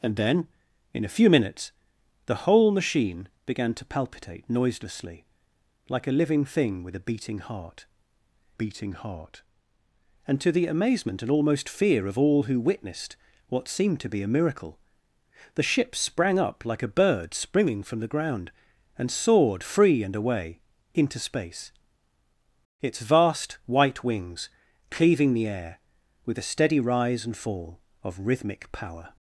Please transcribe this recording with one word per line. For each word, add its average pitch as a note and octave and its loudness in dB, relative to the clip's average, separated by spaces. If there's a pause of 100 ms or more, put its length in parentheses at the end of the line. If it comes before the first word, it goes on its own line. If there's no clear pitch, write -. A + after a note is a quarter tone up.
And A2 -2
then B2 2 (460)
in G#2+ -4
a G2+ -10
few A3 8
minutes B2 4 (540)
the - -4
whole G#3+ 8
machine G#2+ -2 (180)
began A#2+ -2
to - -14
palpitate - -10
noiselessly A2+ -4 (640)
like B2+ -4
a C3 0
living D3+ 2
thing G#2+ -2
with F2+ -12
a F#2+ -10
beating A2 -6
heart F#2 -14 (680)
beating G#2 -8
heart, F2 -14 (840)
and C3+ 0
to E3+ 0
the F3 2
amazement F#3 -2
and A#2+ -4
almost D3 2
fear C3+ 2
of G2 -4
all C#3+ 4
who B2 0
witnessed - -4 (320)
what B2+ -4
seemed F#3 0
to - -8
be G#2 -4
a G2 -4
miracle, C3+ -2 (760)
the - 2
ship - 0
sprang F#3 0
up - -2
like A2+ -4
a B2+ -4
bird A2+ 2
springing B2+ 0
from A2+ -8
the A2 -6
ground, C#3+ -4 (460)
and B2 -4
soared C#3+ 4
free F#3 4
and G2 -4
away G#2 -4 (360)
into C#3 0
space, - -8 (1080)
its C3 -6
vast D#3+ 2
white C3 2
wings F#2 -4 (400)
cleaving D3 4
the A2+ 0
air F2+ -10 (440)
with A2+ -4
a - -8
steady D#3 2
rise A#2+ 0
and A2+ -6
fall F2 -8 (200)
of F#2 -8
rhythmic G#2 -4
power. E2+ -12 (180)